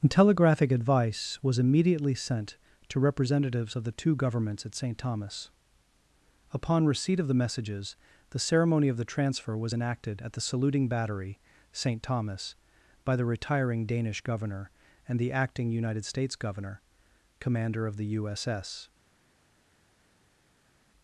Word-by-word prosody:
Telegraphic 170 -7 +7
advice 120 -3 +2
was 130 -2 +2
immediately 145 +1 +4
sent 110 -4 -4 0.3
to - - -1
representatives 135 -4 +1
of 125 - -4
the 120 - -4
two 160 +8 +1
Governments 115 -6 -2
at 110 - -10
Saint 120 -4 -4
Thomas. 105 -4 -6 1.0
Upon 165 -1 +2
receipt 185 +7 +2
of 180 - +1
the 135 - +2
messages 105 -5 -2 0.4
the 130 - -4
ceremony 165 0 +4
of 130 -3 +1
the 120 - -3
transfer 135 -3 -2
was 115 +2 -3
enacted 120 -3 -4
at 115 - -10
the 115 - -6
Saluting 135 +2 +1
Battery, 105 -5 -4 0.3
Saint 115 -4 -2
Thomas, 105 -7 -4 0.5
by 130 -1 +1
the 125 - 0
retiring 120 -1 0
Danish 115 -3 -2
governor 105 -5 -5 0.4
and 120 -1 0
the 120 +1 -1
acting 130 -3 -1
United 110 -2 -2
States 135 +1 -3
governor 100 -2 -8 0.6
(commander 115 -2 -1
of 105 -2 -5
the 105 0 -4
U 105 0 -3
S 100 +3 -5
S 105 -6 -6
120 Hz, 140 wpm, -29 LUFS, 110-135 Hz, 1.0 s, Telegraphic